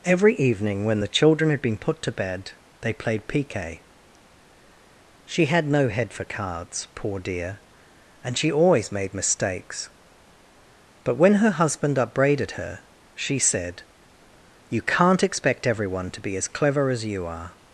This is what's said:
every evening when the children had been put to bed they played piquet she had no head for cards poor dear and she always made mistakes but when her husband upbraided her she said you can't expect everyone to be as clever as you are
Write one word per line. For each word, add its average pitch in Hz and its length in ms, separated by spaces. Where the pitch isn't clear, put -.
every 185 340
evening 104 480
when 107 160
the 101 80
children 156 420
had 143 100
been 113 160
put - 280
to 123 80
bed 95 400
they 113 140
played 110 340
piquet 98 540
she - 180
had 156 240
no 143 220
head 104 240
for - 100
cards 87 720
poor 98 260
dear 90 400
and 123 140
she 156 120
always 156 400
made 98 220
mistakes - 800
but 123 140
when 190 180
her 214 140
husband 147 480
upbraided 131 540
her 90 280
she - 240
said 87 440
you 113 100
can't 180 420
expect 147 440
everyone 92 460
to - 100
be 98 160
as 92 100
clever 143 400
as 120 160
you 98 220
are 85 320